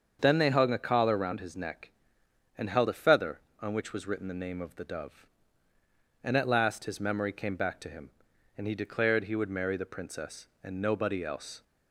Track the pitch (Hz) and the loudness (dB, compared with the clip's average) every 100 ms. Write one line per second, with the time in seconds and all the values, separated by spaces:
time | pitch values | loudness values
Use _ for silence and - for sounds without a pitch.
0 | _ _ 139 160 147 135 131 117 - 120 | _ _ 4 6 4 6 4 2 2 4
1 | 113 104 92 90 90 92 85 - - _ | 4 2 0 -4 -8 -8 -8 -8 -18 _
2 | _ _ _ _ _ - 107 110 113 - | _ _ _ _ _ -8 0 2 2 2
3 | - 143 87 - _ _ 107 107 - 104 | 6 6 4 -8 _ _ -4 -4 -4 -8
4 | 95 95 95 90 90 90 85 - 85 85 | -6 -6 -4 -6 -6 -6 -8 -10 -8 -8
5 | 71 - _ _ _ _ _ _ _ _ | -8 -14 _ _ _ _ _ _ _ _
6 | _ _ 123 131 127 120 110 - - 95 | _ _ 0 0 4 4 2 0 -10 -4
7 | 104 104 101 98 107 90 95 - - 80 | -2 0 -2 -2 -6 -2 -2 -4 -14 -12
8 | 69 _ _ _ _ - 104 104 104 - | -16 _ _ _ _ -8 -6 -4 -4 2
9 | 113 110 98 110 101 95 92 95 92 - | 4 4 2 -2 0 0 -2 -2 -4 -8
10 | 87 - 78 - - _ 98 92 104 104 | -10 -10 -10 -12 -20 _ -10 -2 0 0
11 | 104 98 80 69 - - _ _ _ | 0 -2 -4 -6 -10 -16 _ _ _